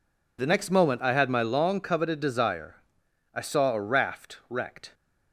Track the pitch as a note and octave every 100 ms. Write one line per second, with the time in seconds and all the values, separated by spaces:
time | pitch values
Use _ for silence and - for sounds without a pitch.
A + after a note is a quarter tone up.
0 | _ _ _ - C3+ G3+ - F#3+ E3+ B2
1 | B2+ C3+ C3+ B2 A2+ C3 E3+ G3 - E3+
2 | E3 D#3 D3 A#2+ A2+ E2+ D#2 - _ _
3 | _ _ _ A#2 - D3+ C3+ A2 G2+ C3+
4 | G#2 - - - _ B2 G2+ - - _
5 | _ _ _